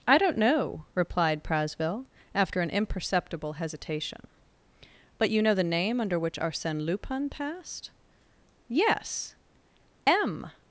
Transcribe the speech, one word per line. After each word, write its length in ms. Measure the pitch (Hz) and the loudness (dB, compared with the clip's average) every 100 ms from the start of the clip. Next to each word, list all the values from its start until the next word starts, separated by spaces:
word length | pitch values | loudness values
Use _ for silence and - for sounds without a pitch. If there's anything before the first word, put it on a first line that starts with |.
| - | 6
"I 100 | 294 | 6
don't 200 | 381 - | 6 4
know," 480 | 220 302 160 160 - | 4 4 0 -6 -6
replied 500 | - 170 - 160 156 | -2 0 2 2 0
Prasville, 600 | - 156 151 - 160 214 262 - - | 0 0 0 -2 -2 -2 -10 -20 -4
after 260 | 202 190 185 | 0 2 0
an 80 | 170 | 0
imperceptible 840 | 208 214 175 - 185 - 160 156 | 0 -2 -4 0 -2 -2 -8 -8
hesitation. 680 | 151 165 156 - 156 - - - _ _ _ _ _ - - _ _ | -6 -6 -6 -6 -6 -6 -10 -18 _ _ _ _ _ -20 -20 _ _
"But 120 | 226 | 2
you 120 | 214 | 4
know 140 | 214 | 4
the 80 | 196 | 2
name 360 | 170 170 190 247 | 2 0 0 0
under 200 | 214 170 | 0 0
which 200 | 165 - | -2 -2
Arsène 460 | 165 - 165 156 | -4 -4 -4 -2
Lupin 440 | 156 202 - 262 277 | -2 -4 -4 -4 -4
passed?" 640 | - 285 349 - - - _ _ _ _ _ _ _ _ | -4 -8 -8 -12 -14 -14 _ _ _ _ _ _ _ _
"Yes. 680 | 240 440 - - - - - _ _ _ _ _ _ | 2 2 2 -4 -8 -10 -16 _ _ _ _ _ _
M. 460 | - 381 320 156 - - _ | 2 4 2 -4 -10 -16 _